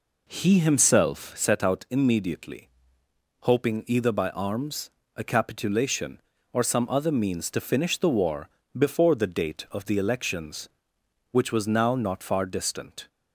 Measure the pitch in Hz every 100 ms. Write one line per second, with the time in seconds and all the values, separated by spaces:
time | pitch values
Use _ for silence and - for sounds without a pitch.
0 | _ _ _ - 170 196 160 143 - 113
1 | 78 71 - - - 107 95 92 - 131
2 | 131 113 90 76 - 60 _ _ _ _
3 | _ _ _ _ - 123 120 110 - 123
4 | 117 101 92 - 98 110 147 - - _
5 | _ - 110 123 - 113 104 104 135 -
6 | 71 - _ _ _ 123 120 123 120 135
7 | 160 139 101 87 - - - 143 175 -
8 | 180 113 87 73 - _ _ 127 139 -
9 | 170 131 101 87 80 - - 101 - 101
10 | 98 123 - 85 78 - - _ _ _
11 | _ _ _ 123 120 113 101 110 117 131
12 | 104 95 - 95 95 95 - - - -
13 | - _ _